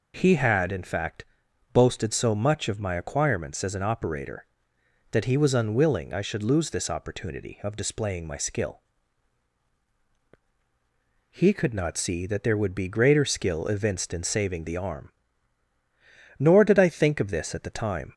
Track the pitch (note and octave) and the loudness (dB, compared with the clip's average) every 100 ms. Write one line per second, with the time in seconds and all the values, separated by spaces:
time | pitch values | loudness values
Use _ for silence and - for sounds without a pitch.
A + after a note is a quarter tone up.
0 | _ - F#3 E3+ B2+ G2+ F2+ G2 - F2 | _ 0 4 4 4 2 0 -4 -6 -6
1 | E2 - - _ _ _ _ B2 B2 - | -6 -10 -20 _ _ _ _ 4 4 2
2 | A2 - A#2+ G#2+ B2+ D#3 - G#2 G2 F2 | -4 0 0 0 0 0 -4 -4 -4 -6
3 | - C#3+ D3+ G2 C#2+ - G2 F#2+ G2 A2+ | -4 0 0 0 -6 -6 -6 -4 -4 -2
4 | F#2 D2 C2+ - - _ _ _ _ _ | -4 -6 -8 -12 -16 _ _ _ _ _
5 | _ A2+ B2 C3+ D3 B2+ A2 A2 D#3+ G#2 | _ -2 0 2 4 2 2 2 2 2
6 | B1+ E2 G2+ G#2+ G#2 D3+ D#3 F2+ - D#2+ | -4 -6 -4 -4 2 2 0 -4 -4 -6
7 | D#2 - F2+ C2+ - - G#2 G#2 G2 - | -8 -10 -8 -8 -12 -8 -8 -6 -8 -4
8 | G#2+ F2+ E2 D2 - - F2 - _ _ | -4 -4 -8 -6 -6 -4 -6 -8 _ _
9 | _ _ _ _ _ _ _ _ _ _ | _ _ _ _ _ _ _ _ _ _
10 | _ _ _ _ _ _ _ _ _ _ | _ _ _ _ _ _ _ _ _ _
11 | _ _ _ - F3+ G3+ D3 G#2 E2+ - | _ _ _ 2 2 2 -2 -2 -4 -4
12 | - F2 F#2 G2+ B2 G#2+ G2+ G2 F#2 G#2+ | -4 -4 -4 -2 0 0 0 -2 -4 4
13 | B2+ D3 C3+ - G2 D#2+ E2 G#2 G#2+ F2+ | 4 6 2 -2 -2 -2 -2 0 0 -2
14 | - - F2+ A2 G2 F2 D#2+ E2+ F#2+ D2 | -6 -6 -4 -2 -2 -4 -6 -6 -6 -8
15 | - _ _ _ _ _ _ _ _ _ | -12 _ _ _ _ _ _ _ _ _
16 | _ - - - C#3+ F#3+ G#3+ G3+ F3+ - | _ -20 -20 2 6 8 8 6 4 4
17 | D3+ D3 G#2 E2 - - - - A2 E2+ | 2 2 -2 -4 -4 -8 -8 -6 -4 -6
18 | B1+ | -8